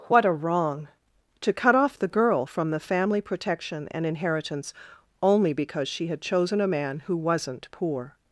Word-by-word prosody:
What 235 -2 +7
a 190 - +5
wrong, 160 -2 -1 0.5
to 205 - +2
cut 240 +5 +6
off 275 +1 +3
the 195 - 0
girl 220 +3 +3
from 160 -2 -3
the 155 - -1
family 190 +5 +1
protection 170 -5 -5
and 165 0 -3
inheritance 155 -3 -3 0.5
only 195 -3 +5
because 145 -1 -3
she 165 +4 -4
had 155 -3 -5
chosen 185 +3 +1
a 200 - +2
man 145 -5 -2
who 180 -1 -2
wasn't 160 -6 -2
poor! 140 -6 -5
170 Hz, 175 wpm, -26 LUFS, 155-195 Hz, 0.5 s, What